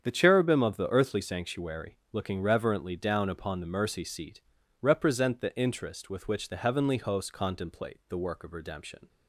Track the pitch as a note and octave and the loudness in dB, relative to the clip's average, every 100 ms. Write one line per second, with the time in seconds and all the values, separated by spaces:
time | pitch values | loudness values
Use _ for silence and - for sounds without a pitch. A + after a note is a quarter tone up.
0 | B2+ - F3 F#3+ E3+ D3+ A2+ G2+ F#2+ B2 | -4 6 8 8 6 4 4 0 2 4
1 | C3+ G#2 - F2+ F2 - E2+ D#2+ E2 _ | 4 0 -2 -6 -6 -8 -6 -8 -10 _
2 | _ A2 - G2 G2 A2+ A2 G2+ E2+ F2 | _ -6 -4 -2 2 4 4 0 -2 -4
3 | G#2+ G#2 G2 F2 G2+ F#2 E2+ F#2 G#2+ - | 0 2 0 -2 -4 -4 -4 -2 -2 -4
4 | F2 - D#2 - _ _ _ _ C3 D#3 | -8 -10 -12 -14 _ _ _ _ 2 4
5 | E3 A#2+ C3 B2 G#2+ - B2+ - E2 - | 2 2 0 0 -4 0 -2 -2 -10 -10
6 | - F#2+ - G#2 - F#2 B2 C3+ C#3 B2+ | -10 -8 -4 -4 -4 -2 0 0 0 0
7 | - G2 - - F#2+ F#2 E2+ - D2 - | -2 -4 -4 -4 -4 -4 -8 -8 -12 -12
8 | _ F2+ F2+ E2 D#2+ E2 D#2+ D2+ - - | _ -4 -4 -6 -10 -12 -10 -12 -14 -18
9 | - _ | -20 _